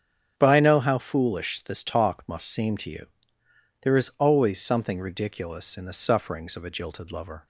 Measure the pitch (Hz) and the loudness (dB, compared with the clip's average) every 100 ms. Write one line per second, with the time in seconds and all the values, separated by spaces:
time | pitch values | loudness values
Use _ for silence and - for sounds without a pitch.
0 | _ _ _ _ 135 147 151 151 127 131 | _ _ _ _ 6 8 8 6 4 -2
1 | - 143 123 90 - - - - - 117 | -2 0 0 -2 -6 -8 -6 -6 -2 2
2 | 107 - - 82 - - 110 101 - 78 | 2 -2 -12 -4 -2 0 -2 -4 -8 -14
3 | - _ _ _ _ _ _ _ 131 135 | -16 _ _ _ _ _ _ _ 2 2
4 | 123 _ 143 147 113 95 - 120 110 92 | 0 _ 2 4 2 0 0 0 -2 -6
5 | 95 92 107 - 85 85 - - 92 - | -6 -6 -8 -6 -10 -6 -6 -6 -6 -2
6 | - 110 - 80 76 - 85 - 85 - | 0 0 -2 -10 -8 -10 -10 -10 -10 -12
7 | 82 85 82 78 | -12 -12 -12 -14